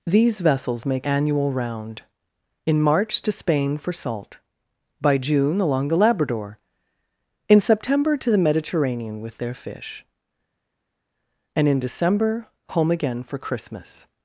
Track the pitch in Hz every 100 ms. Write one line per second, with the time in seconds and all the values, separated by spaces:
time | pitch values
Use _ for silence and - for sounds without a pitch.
0 | - 202 233 208 165 135 - 120 135 131
1 | 139 143 151 147 143 131 120 113 110 110
2 | _ _ _ _ _ _ - 156 151 160
3 | 214 - - - - 147 139 147 - -
4 | 131 110 104 - _ _ _ _ _ _
5 | 147 139 131 147 139 190 175 131 143 165
6 | 214 202 143 113 104 107 _ _ _ _
7 | _ _ _ _ _ 208 - 214 - 285
8 | 294 285 240 208 165 151 151 170 135 120
9 | 113 107 110 - 120 123 - - - -
10 | _ _ _ _ _ _ _ _ _ _
11 | _ _ _ _ _ - 147 139 127 -
12 | 170 202 220 226 226 _ - 175 160 170
13 | 135 120 123 135 - 120 - 101 - -
14 | - _